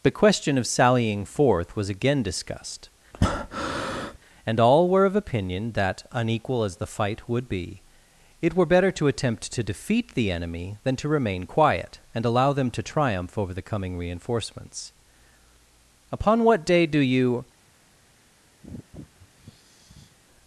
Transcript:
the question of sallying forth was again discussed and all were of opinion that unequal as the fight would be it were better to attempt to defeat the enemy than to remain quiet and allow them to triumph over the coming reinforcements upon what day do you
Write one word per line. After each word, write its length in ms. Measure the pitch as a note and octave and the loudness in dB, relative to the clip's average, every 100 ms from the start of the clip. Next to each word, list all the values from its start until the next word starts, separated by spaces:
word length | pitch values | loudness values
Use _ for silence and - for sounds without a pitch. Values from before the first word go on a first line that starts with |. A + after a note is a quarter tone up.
the 80 | D3 | 0
question 460 | - G#3 - - C3+ | 4 4 4 0 -2
of 80 | |
sallying 600 | A2 - B2+ B2+ A2+ G2+ | -2 4 4 4 0 -2
forth 520 | F#2+ - C#3 F2 F2 - | -6 2 4 4 0 -6
was 140 | G2+ | -6
again 320 | F#2+ C3 C#3+ | -2 0 0
discussed 680 | G2 - - - - - - _ _ - - - - - - - - - - - _ - - | -2 -6 -10 -12 -12 -18 -20 _ _ -2 0 0 -8 -10 -8 -8 -8 -10 -12 -16 _ -10 -4
and 140 | A2+ | 4
all 280 | A#2 D3 F3+ | 6 6 4
were 180 | F#3+ G3 | 4 4
of 100 | G3+ | 0
opinion 560 | - A#2 F#2 F#2 A2+ | -2 -4 -2 -4 -4
that 320 | G#2 F#2+ F#2+ - | -2 -2 -4 -8
unequal 520 | B2 A2+ A2+ - B2+ | -4 -2 -2 -2 -2
as 120 | G#2 F2 | -2 -4
the 100 | - | -10
fight 420 | - G#2 A2 - | -4 -4 -4 -4
would 200 | A#2+ B2+ | -6 -4
be 340 | F#2+ F2 F#2 _ _ _ _ _ _ | -8 -8 -14 _ _ _ _ _ _
it 120 | E3 | -2
were 120 | E3+ D#3+ | 2 4
better 260 | F3+ F#3+ | 4 4
to 160 | - D3 | 2 0
attempt 440 | - C3 A2 - | 2 -2 -2 -6
to 100 | - | -6
defeat 500 | A2 G2+ - A3+ - | -6 -8 -2 -2 0
the 180 | - G#2 | -2 -2
enemy 460 | E2+ E2+ E2+ F2+ G#2 | -2 -6 -8 -10 -6
than 120 | C3 C3 | -4 -2
to 100 | D3 | 0
remain 400 | D3+ A2+ F#2 | 0 0 -4
quiet 560 | F2+ - D3+ F2+ E2 - _ | -2 2 4 2 -4 -16 _
and 120 | A#2 | -4
allow 280 | A#2 A#2+ C#3 | 0 2 2
them 180 | C#3 B2+ | 0 -2
to 120 | A2+ | -4
triumph 560 | - D#3 C#3 F#2+ F2 - | -4 0 0 0 -4 -6
over 160 | F#2 | -4
the 80 | F#2 | -6
coming 340 | - G#2+ F#2 F2+ | -6 -6 -4 -6
reinforcements 960 | F2 F2 - A#2 - - - - - _ _ _ _ _ _ _ _ _ _ _ _ | -6 -8 -4 -4 -6 -14 -16 -16 -16 _ _ _ _ _ _ _ _ _ _ _ _
upon 320 | C3 G3+ A3+ | -2 2 4
what 240 | A3+ G#3+ D#3 | 4 4 4
day 200 | F3 E3+ | 2 4
do 120 | D3 | 2
you 460 | C3+ B2+ B2+ A#2+ B2 _ _ _ _ _ _ _ _ _ _ _ - - - D#2 D2+ _ - _ - _ _ _ _ - - _ _ _ | 2 2 2 0 -6 _ _ _ _ _ _ _ _ _ _ _ -18 -18 -16 -20 -20 _ -20 _ -20 _ _ _ _ -20 -20 _ _ _